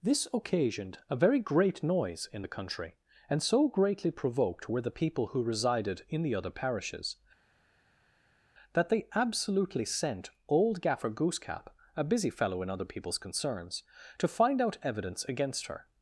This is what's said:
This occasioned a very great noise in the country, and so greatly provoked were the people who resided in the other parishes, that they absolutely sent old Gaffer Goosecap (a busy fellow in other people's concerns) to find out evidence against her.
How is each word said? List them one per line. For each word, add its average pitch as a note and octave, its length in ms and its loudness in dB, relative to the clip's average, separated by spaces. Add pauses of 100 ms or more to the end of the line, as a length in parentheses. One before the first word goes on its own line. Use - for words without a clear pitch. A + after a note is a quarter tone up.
This B3+ 300 2
occasioned A2+ 640 0 (140)
a C#3 40 2
very F#3 220 6
great F#3+ 460 2
noise D3 500 0
in G2+ 100 -8
the F#2+ 140 -8
country, F#2 400 -8 (340)
and D3+ 140 2
so C#4+ 240 4
greatly G3 460 2
provoked A#2+ 560 0
were A#2+ 120 0
the A#2+ 120 -2
people D3 360 0
who B2 140 -2
resided A2+ 640 0
in D#3+ 140 -2
the B2+ 140 0
other F2+ 140 -4
parishes, - 680 -6 (1600)
that F3 160 2
they A3+ 260 2
absolutely G3+ 680 0
sent - 460 -4 (180)
old F#3 320 4
Gaffer B2+ 300 0
Goosecap D3 640 -4 (220)
(a D#3 80 -2
busy F3 280 0
fellow F#2+ 320 -2
in F#2 80 -4
other F#2 140 -4
people's - 340 -6
concerns) F#2 640 -6 (360)
to F3+ 100 0
find B3+ 320 2
out A#3 200 0
evidence G2+ 440 -4
against C3+ 420 -4
her. - 220 -10 (140)